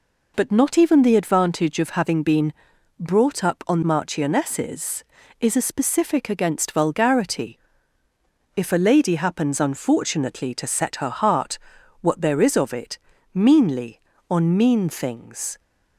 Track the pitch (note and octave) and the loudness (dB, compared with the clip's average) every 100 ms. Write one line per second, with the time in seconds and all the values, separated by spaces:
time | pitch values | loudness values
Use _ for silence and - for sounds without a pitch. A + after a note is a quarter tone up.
0 | _ _ _ - - G#3 C#4 - E4 D4+ | _ _ _ -4 0 2 4 4 6 6
1 | B3 A3+ - F#3 F3+ - E3 - D#3+ - | 6 4 2 2 2 0 -2 -2 -4 -2
2 | E3 D#3+ D#3 D#3 D3+ - _ _ _ _ | 0 0 2 2 0 -6 _ _ _ _
3 | D#3+ G3 C4 - F#3 - - F3 E3 D#3 | -2 2 2 0 -4 -4 -2 0 0 0
4 | D#3+ - C#3+ G#3 - - - D3+ - - | -2 -4 -2 -2 -2 -8 -8 -10 -10 -12
5 | _ _ _ _ A#3 B3+ - - C4 - | _ _ _ _ 0 0 -2 -4 -2 -2
6 | E4 C#4+ - G3+ F3 D3 - D#3+ D#3 D#3 | -2 -4 -4 -4 -2 -2 -4 0 0 0
7 | A#3 C4 F#3 - A#2 - _ _ _ _ | 2 2 -2 -8 -10 -12 _ _ _ _
8 | _ _ _ _ _ - F3+ F3 F#3+ D4 | _ _ _ _ _ -8 -2 0 4 4
9 | C#4 E3 F3+ - D3 C#3 C#3+ C3+ - - | 2 -2 -4 -2 -4 -2 -4 -2 0 0
10 | - E3 B2+ - C3 A#2+ - - - - | 0 -4 -4 -6 -8 -8 -8 -4 -6 -4
11 | C3 - G#3+ D#3+ - - - - _ _ | -8 -2 0 0 -2 -12 -16 -20 _ _
12 | E3+ - E3 C#3+ C4 A3 C3+ A#2+ - - | -2 0 -2 2 2 0 -4 -6 -12 -18
13 | _ _ _ F#3 A3 D#4 G3+ B2+ A#2+ - | _ _ _ 0 6 6 4 0 -8 -16
14 | _ _ _ F3 E3 F#3 B3 A#3 F3 - | _ _ _ 0 2 2 2 2 0 -4
15 | C3 A#2 - - - - _ _ _ | -8 -8 -16 -12 -12 -12 _ _ _